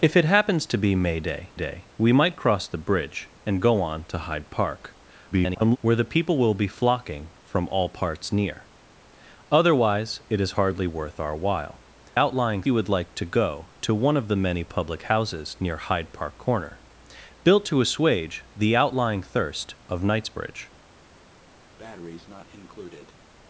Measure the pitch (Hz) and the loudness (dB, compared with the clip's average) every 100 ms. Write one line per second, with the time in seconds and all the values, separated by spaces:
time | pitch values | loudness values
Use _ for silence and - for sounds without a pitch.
0 | 160 180 160 202 208 170 - 110 101 95 | 6 4 6 4 4 0 0 2 4 4
1 | 90 82 80 73 - - 78 90 - - | 2 0 -4 -6 -10 -8 -8 -8 -16 2
2 | 113 131 170 - 127 98 - 82 80 92 | 4 6 4 0 0 0 -2 -8 0 0
3 | 73 - - - - 98 117 110 85 80 | -2 -10 -14 -10 -2 2 2 2 0 -4
4 | 82 87 78 76 76 - 90 71 - - | -6 -8 -6 -8 -6 -4 -4 -4 -16 -20
5 | - - - 95 90 90 110 120 113 117 | -20 -20 -2 0 0 2 2 2 2 2
6 | 117 160 165 147 117 101 101 - 120 123 | 2 0 0 2 2 2 -2 0 0 0
7 | - 73 80 - - 95 90 95 87 - | -4 -12 -12 -18 -6 -4 -2 -2 -2 -2
8 | 90 78 - 104 98 - - - - - | -6 -4 -2 -2 -2 -6 -18 -20 -20 -20
9 | - - - - - 151 170 143 110 104 | -20 -20 -20 -20 2 4 6 4 4 2
10 | 110 - - 104 95 - 95 92 90 80 | -4 -10 -4 0 0 2 0 0 -4 -4
11 | 76 - 76 78 95 90 73 - - - | -8 -6 -6 -2 -2 -2 -6 -14 -20 -20
12 | - - 139 131 120 101 135 117 98 95 | -4 0 0 0 -2 0 0 0 2 0
13 | 87 - 85 120 98 73 80 - - 107 | -2 -8 -2 0 0 -2 -14 -8 -2 2
14 | 131 147 107 101 95 87 82 - 82 80 | 2 0 0 0 2 -2 -4 -4 -4 -6
15 | - 110 110 82 76 - 92 78 - 90 | 0 0 0 -6 -10 -4 -4 -4 -2 -4
16 | 82 - 76 - - 113 73 - - - | -4 -8 -10 -6 -2 -2 -2 -14 -20 -20
17 | - - - - 170 202 202 139 117 - | -20 -20 -20 0 4 4 4 0 0 2
18 | 156 101 82 - - 101 107 117 139 127 | 2 2 -2 -10 -16 -2 2 4 2 2
19 | 120 101 90 127 80 - - - - 90 | 0 -2 -2 -2 -2 -6 -12 -16 -8 -2
20 | 98 110 - - - - - - - - | 0 0 -2 -10 -12 -14 -20 -20 -20 -20
21 | - - - - - - - - 110 101 | -20 -20 -20 -20 -20 -20 -20 -20 -18 -14
22 | 85 85 95 98 87 104 92 85 87 82 | -14 -14 -18 -20 -20 -20 -20 -16 -16 -16
23 | - - - - | -20 -20 -20 -20